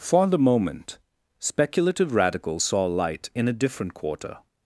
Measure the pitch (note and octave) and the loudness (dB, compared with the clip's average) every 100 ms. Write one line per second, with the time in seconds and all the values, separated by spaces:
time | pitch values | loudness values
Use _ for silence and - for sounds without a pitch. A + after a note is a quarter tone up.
0 | - F3 F#3+ F3+ C3 B2 F#2 C#2 - - | 4 4 4 4 4 4 2 -6 -16 -20
1 | _ _ _ _ - - D3 - F3 F3+ | _ _ _ _ -4 0 0 2 0 0
2 | E3+ A2+ F2+ F2 - D#2+ - G2+ F#2 F2 | 0 2 2 0 -6 -4 -2 0 0 0
3 | E2+ D#2 - A#2+ A#2+ A2+ C3 - F#2+ - | -4 -6 -10 -4 -4 -2 -4 -4 -10 -6
4 | D2+ D2+ - - _ _ | -8 -6 -10 -14 _ _